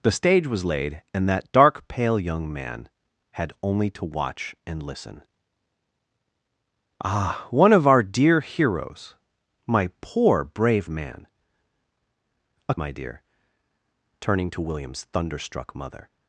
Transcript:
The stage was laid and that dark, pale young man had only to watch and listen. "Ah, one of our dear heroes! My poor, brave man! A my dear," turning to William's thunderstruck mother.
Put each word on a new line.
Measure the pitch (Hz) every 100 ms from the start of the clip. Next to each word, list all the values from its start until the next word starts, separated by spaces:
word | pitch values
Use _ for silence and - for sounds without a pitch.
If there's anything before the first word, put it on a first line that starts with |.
The | 117
stage | - 175 185 151
was | 107
laid | 90 73 73 76 _
and | 98 92
that | 95 -
dark, | 127 147 - _
pale | - 117 113
young | 85 82 78
man | 73 62 58 - _ _ _ _
had | - 82 -
only | 98 101 104
to | -
watch | 85 73 67 - - -
and | - 80
listen. | 71 67 - - _ _ _ _ _ _ _ _ _ _ _ _ _ _ _ _ _ _
"Ah, | 95 104 95 - -
one | 123 196
of | 208
our | 139 131
dear | 98 113 151 165
heroes! | - - 139 85 65 - - _ _ _ _ _ -
My | 113 90 _
poor, | - 233 233 90
brave | 69 - 117 107 87
man! | 78 71 - - _ _ _ _ _ _ _ _ _ _ _ _ _ -
A |
my | 131 73
dear," | 69 62 58 _ _ _ _ _ _ _ _ _ _
turning | - 98 90
to | -
William's | 80 76 65 64
thunderstruck | - 90 85 73 - 67 64
mother. | - 67 - - _